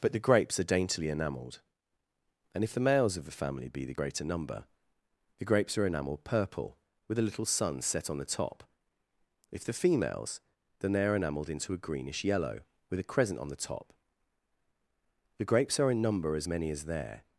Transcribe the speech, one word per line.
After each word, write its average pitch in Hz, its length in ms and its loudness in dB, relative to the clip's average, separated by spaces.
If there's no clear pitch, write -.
But 117 120 2
the 113 60 -2
grapes 110 400 4
are 90 120 0
daintily 90 380 2
enamelled; 71 520 -4
and 101 80 2
if 110 100 -2
the 123 60 0
males 127 380 4
of 73 80 -8
the 76 140 -14
family 67 300 -4
be 67 160 -6
the 65 160 -6
greater 71 240 -4
number, 73 420 -4
the 98 60 -6
grapes 104 320 2
are 104 80 2
enamelled 73 380 -2
purple, 95 540 -2
with 110 100 0
a 113 80 2
little 110 180 -4
sun 76 360 0
set - 280 -2
on 76 80 -2
the 69 80 -4
top; - 380 -4
if - 140 -10
the 123 80 -4
females, 82 640 2
then 98 140 0
they 101 120 4
are 104 120 4
enamelled 78 320 0
into 78 240 -4
a 87 100 -6
greenish 69 400 -6
yellow, 85 380 0
with 92 80 -2
a - 40 -4
crescent 104 360 0
on 71 80 -8
the 71 80 -8
top. - 360 -10
The 104 80 0
grapes 117 340 4
are 139 100 6
in 117 100 2
number 95 360 2
as 78 120 -2
many 82 260 -2
as 76 140 -6
there 69 400 -6